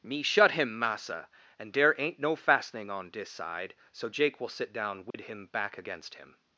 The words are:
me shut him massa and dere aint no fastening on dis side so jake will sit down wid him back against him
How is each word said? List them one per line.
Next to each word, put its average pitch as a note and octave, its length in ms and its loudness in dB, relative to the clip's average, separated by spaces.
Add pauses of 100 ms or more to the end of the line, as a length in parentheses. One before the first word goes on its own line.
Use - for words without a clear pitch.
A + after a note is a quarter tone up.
me C#3+ 180 -6
shut G3+ 300 8
him B2 260 0
massa G#2 520 -4 (280)
and G#2+ 140 -12
dere D3 260 6
aint C3+ 220 -4
no D3+ 160 2
fastening B2 540 2
on F#2+ 200 -6
dis G2 200 -8
side E2+ 460 -8 (180)
so - 160 -6
jake C#3+ 320 0
will A#2 80 -6
sit - 240 -6
down G2+ 320 -4
wid A#2 160 -10
him G#2 260 -12
back G#2 300 -4
against F#2 380 -12
him C#2 240 -20 (180)